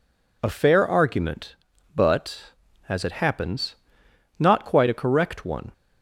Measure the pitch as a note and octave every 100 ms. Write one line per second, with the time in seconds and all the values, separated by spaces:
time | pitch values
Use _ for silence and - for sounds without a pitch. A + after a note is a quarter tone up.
0 | _ _ _ _ A2 - D3 F3 - F3+
1 | D#3+ G2+ E2 - - _ _ _ _ -
2 | F2 - - - - _ _ _ - F#2
3 | F2+ - D#3+ - E2+ A2 - - _ _
4 | _ _ _ _ E3 G#3+ - D3+ B2 A2+
5 | B2+ C#3 F3 - F#2 D2 - _ _ _